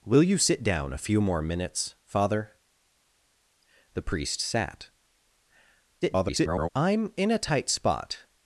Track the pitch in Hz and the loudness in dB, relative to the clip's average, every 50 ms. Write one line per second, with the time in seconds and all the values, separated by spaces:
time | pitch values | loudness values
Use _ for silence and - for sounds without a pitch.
0 | _ 101 113 143 165 180 202 175 - - - - 110 104 90 78 69 67 65 71 | _ 4 4 6 6 6 2 2 2 0 0 0 0 0 0 0 -2 -4 -6 -8
1 | - - 104 104 104 95 90 78 78 80 85 87 90 - _ - - - - _ | -2 2 2 2 4 2 0 0 -2 -2 -2 -2 -4 -4 _ -6 -6 -6 -10 _
2 | _ _ - 101 101 98 107 107 107 - _ _ _ _ _ _ _ _ _ _ | _ _ 0 0 2 2 0 -2 -4 -6 _ _ _ _ _ _ _ _ _ _
3 | _ _ _ _ _ _ _ _ _ _ _ _ _ _ _ _ _ _ _ 92 | _ _ _ _ _ _ _ _ _ _ _ _ _ _ _ _ _ _ _ -8
4 | - - 98 80 71 - - - - - - 117 95 - - _ - - _ _ | -4 -4 -4 -2 -2 -4 -4 -6 -6 -2 -2 -2 -4 -4 -8 _ -20 -20 _ _
5 | _ _ _ _ _ _ _ _ _ _ _ _ _ _ _ _ _ _ _ _ | _ _ _ _ _ _ _ _ _ _ _ _ _ _ _ _ _ _ _ _
6 | - - - 95 92 - - - 160 151 82 90 80 85 _ 131 156 190 208 220 | -4 0 2 0 0 0 0 0 0 0 0 -2 -2 -2 _ 0 0 2 2 0
7 | 220 190 _ - 190 214 233 208 - - 156 131 - - - - - 107 78 52 | -2 -4 _ -2 0 0 0 -2 0 0 -2 0 0 -2 -6 0 0 0 0 0
8 | 50 - - - - _ _ _ _ | -4 -10 -14 -14 -14 _ _ _ _